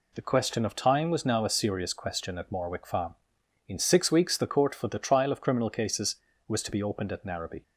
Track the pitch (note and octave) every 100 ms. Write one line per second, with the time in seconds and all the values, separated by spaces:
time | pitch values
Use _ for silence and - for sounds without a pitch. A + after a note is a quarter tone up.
0 | _ - - C3 - - A2 - B2+ C#3+
1 | E3 E3 C3 A#2 G#2 - A2 F#2+ F2 -
2 | - - - F2 - F#2+ F2 F2+ - G2
3 | E2+ - _ _ _ _ - F#2+ - F3+
4 | - D#3+ F3+ - C3 - C#3+ - B2 A2
5 | - C3+ C#3 C3 - B2+ A2+ - G#2+ -
6 | G#2 - _ _ - G#2+ - G#2 G#2 -
7 | G2+ F#2 G2 E2+ E2 - _